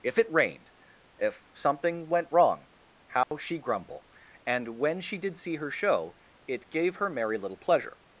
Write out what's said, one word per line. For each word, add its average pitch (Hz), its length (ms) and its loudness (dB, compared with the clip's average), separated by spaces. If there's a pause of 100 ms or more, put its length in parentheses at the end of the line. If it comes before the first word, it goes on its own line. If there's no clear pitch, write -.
If 123 140 2
it 226 140 2
rained, 147 400 2 (460)
if - 360 -4
something 165 560 -2
went 170 220 0
wrong, 143 380 4 (380)
how 127 300 0
she 165 200 -6
grumble. 113 500 -6 (380)
And 120 340 -2
when 156 220 0
she 190 160 -8
did 180 200 -6
see 165 200 -6
her 147 140 -8
show, 110 440 0 (320)
it 127 240 -6
gave 170 240 0
her 202 140 -4
merry 110 280 -2
little 95 200 -6
pleasure. - 420 0 (200)